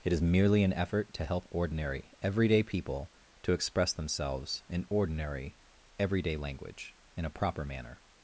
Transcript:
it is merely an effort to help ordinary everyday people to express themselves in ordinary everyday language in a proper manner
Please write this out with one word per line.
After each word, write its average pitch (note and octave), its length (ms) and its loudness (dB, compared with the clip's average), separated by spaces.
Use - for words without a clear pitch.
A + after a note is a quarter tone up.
it F2 80 2
is E2 100 2
merely G2 420 6
an F#2 100 4
effort G#2 400 -2
to E2+ 120 -4
help F2+ 260 -2
ordinary D#2 600 -2
everyday G#2+ 420 4
people C#2 480 -4
to - 100 0
express F2+ 400 0
themselves C#2+ 760 -6
in F2 200 -4
ordinary D#2 680 -2
everyday F#2 400 0
language - 580 -10
in E2 80 -2
a D#2 40 -4
proper E2 360 -4
manner C2 340 -10